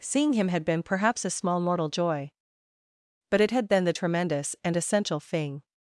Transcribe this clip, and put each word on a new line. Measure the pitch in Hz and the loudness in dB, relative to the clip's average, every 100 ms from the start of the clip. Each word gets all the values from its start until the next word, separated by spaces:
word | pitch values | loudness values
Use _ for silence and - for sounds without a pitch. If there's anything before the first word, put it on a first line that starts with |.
Seeing | - 277 302 | 0 0 2
him | 233 190 | 2 2
had | 175 | 0
been | 160 165 | 0 -2
perhaps | - 185 214 240 | 0 0 0 0
a | 185 | -4
small | - 185 180 | -2 -2 0
mortal | 175 175 160 | 0 0 0
joy; | 175 175 151 139 _ _ _ _ _ _ _ _ _ _ | 0 0 -2 -6 _ _ _ _ _ _ _ _ _ _
but | 202 | 2
it | 214 | 4
had | 247 208 | 2 2
been | 190 | 2
the | 180 | 2
tremendous | 165 175 170 180 143 147 - | 0 0 0 0 -2 -4 -6
and | 180 170 | -2 -2
essential | - 208 208 151 | 0 0 0 -4
thing. | - 170 147 143 _ _ | -2 -4 -4 -8 _ _